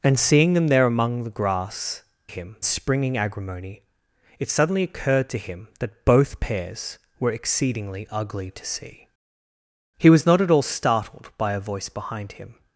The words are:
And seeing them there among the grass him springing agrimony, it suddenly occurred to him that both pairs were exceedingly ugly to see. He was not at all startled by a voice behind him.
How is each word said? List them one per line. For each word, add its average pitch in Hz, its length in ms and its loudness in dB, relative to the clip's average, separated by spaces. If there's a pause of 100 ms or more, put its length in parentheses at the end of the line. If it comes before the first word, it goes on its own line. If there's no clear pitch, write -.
And 135 160 4
seeing 160 340 4
them 170 140 2
there 131 180 4
among 120 380 0
the 113 60 -8
grass 98 720 -4 (220)
him 90 380 -14
springing 131 540 -2
agrimony, 98 680 -6 (560)
it 135 100 -4
suddenly 185 340 0
occurred 135 460 0
to - 80 -6
him 98 320 -10 (100)
that - 260 -8
both 131 340 4
pairs 92 600 -6 (200)
were 123 120 0
exceedingly 107 800 -4
ugly 104 400 -6
to - 140 -18
see. - 440 -12 (880)
He 165 120 8
was 160 180 8
not 175 140 6
at 180 100 0
all 147 120 6
startled - 760 -2
by 104 160 -2
a 101 60 -4
voice 98 300 -8
behind 104 440 -10
him. 98 220 -18 (220)